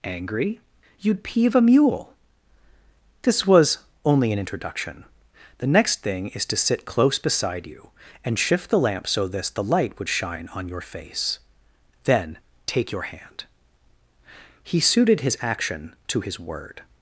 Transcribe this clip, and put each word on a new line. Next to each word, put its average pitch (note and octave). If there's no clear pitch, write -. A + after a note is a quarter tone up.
"Angry?" G#2
"You'd G3+
peeve A#3
a B3+
mule." B3+
"This -
was F3
only C3+
an G2+
introduction. -
The B2
next F#3
thing F#2+
is -
to G#2+
sit -
close C3+
beside F2+
you -
and A#2
shift -
the G#3
lamp G#2
so G2
this F#2
the G#2
light B2+
would F#2
shine F2
on F#2
your F2
face; -
then F2+
take -
your F#2
hand" -
He F3
suited G#3+
his B2+
action F2
to A2+
his F#2+
word. E2